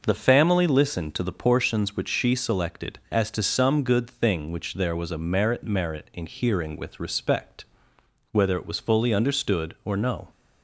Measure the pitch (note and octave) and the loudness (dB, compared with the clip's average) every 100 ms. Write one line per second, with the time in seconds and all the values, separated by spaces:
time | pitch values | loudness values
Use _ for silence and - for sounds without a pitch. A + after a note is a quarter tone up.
0 | - G2+ - C3+ E3 F3+ F3 C3 C#3+ - | 0 2 6 6 6 4 4 4 2 0
1 | D#2 - F2+ - B2 B2 - G#2+ G2+ - | -6 -4 -4 0 2 2 2 0 -2 -4
2 | G#2+ - A#2+ B2 - F#2+ E2+ - - - | -4 -2 -2 -2 -2 -2 -2 -6 -10 -10
3 | _ A2+ G#2+ - G2+ - C3 D3+ B2+ B2 | _ -2 -2 -2 -2 2 2 2 2 0
4 | A#2+ _ A#2 F2 D2+ E2+ - F#2+ F2+ E2+ | 0 _ 0 0 -2 -6 -6 -2 -2 -2
5 | E2+ D#2+ E2+ F#2+ G#2+ A#2+ A2 G2+ E2+ D#2 | -4 -4 -2 0 0 -2 -2 -2 -2 -6
6 | - - E2 - A#2+ F#2+ D#2 D#2 - - | -10 -12 -12 -4 0 0 -2 -6 -10 -8
7 | E2+ - - C3 - - - _ _ _ | -6 -4 -2 -2 -4 -20 -20 _ _ _
8 | _ _ _ G#2 G2 F2+ - - - A2 | _ _ _ 2 2 0 -2 -8 0 2
9 | A#2+ G#2 B2 C3+ - F2+ D#2+ - - G2 | 2 2 0 -2 -2 -2 -2 -8 -4 -2
10 | B2 G#2 F2+ _ _ _ | -2 -4 -10 _ _ _